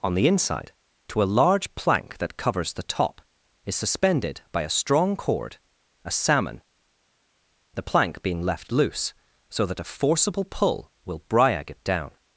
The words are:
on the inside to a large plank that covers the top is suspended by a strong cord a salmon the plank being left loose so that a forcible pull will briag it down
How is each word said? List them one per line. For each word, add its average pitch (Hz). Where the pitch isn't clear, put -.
on 92
the 101
inside 175
to 107
a 98
large 170
plank -
that -
covers 95
the -
top -
is 101
suspended 110
by 82
a 78
strong 180
cord 71
a 87
salmon 107
the 120
plank 110
being 85
left 87
loose 123
so -
that 90
a 82
forcible 165
pull -
will 82
briag 113
it -
down 82